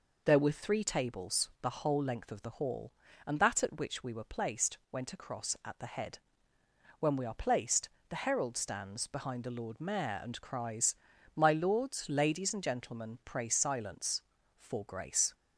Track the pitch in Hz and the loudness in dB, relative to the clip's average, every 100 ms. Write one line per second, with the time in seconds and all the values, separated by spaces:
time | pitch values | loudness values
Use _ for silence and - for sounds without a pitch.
0 | _ _ - 143 147 147 - 214 208 160 | _ _ 6 8 8 2 0 0 2 0
1 | 123 101 92 - - - 127 - 151 147 | 0 -4 -2 -2 -2 -2 -4 0 2 2
2 | 135 117 - 104 117 - 139 113 110 _ | 2 -2 -6 -8 -10 -4 -4 -2 -8 _
3 | - - - 151 214 - - 151 147 - | -20 -12 -4 4 4 4 -2 -2 -6 -4
4 | 127 113 107 - 185 107 - - _ 131 | -6 -8 -8 -2 -2 0 -2 -2 _ -6
5 | 127 - - 107 - - 110 - 120 - | -6 -10 -8 -6 -4 -6 -8 -10 -8 -6
6 | 107 - _ _ _ _ _ _ - - | -8 -10 _ _ _ _ _ _ -20 0
7 | 156 139 120 110 - 220 - - - _ | 2 2 -2 -2 2 2 4 0 0 _
8 | _ 175 262 269 127 123 - 101 98 104 | _ -2 0 2 0 -2 -4 -6 -6 -8
9 | - 139 139 123 123 120 113 110 170 208 | -6 -6 -4 -4 -4 -6 -6 -6 -4 -2
10 | 135 98 120 117 - 127 117 110 - - | -2 -4 -6 -8 -6 -4 -4 2 0 0
11 | - - - - 156 156 180 220 269 - | -18 -20 -12 4 6 6 4 2 0 -6
12 | - 143 151 156 190 208 160 123 - 117 | 0 2 4 2 -2 -2 -2 -4 -6 -8
13 | 110 117 - 135 117 - 147 135 104 82 | -8 -10 -6 -4 0 2 2 0 -4 -6
14 | - - _ _ _ _ - 113 101 92 | -4 -4 _ _ _ _ -6 -6 -4 -8
15 | 69 - - - _ | -2 2 2 -2 _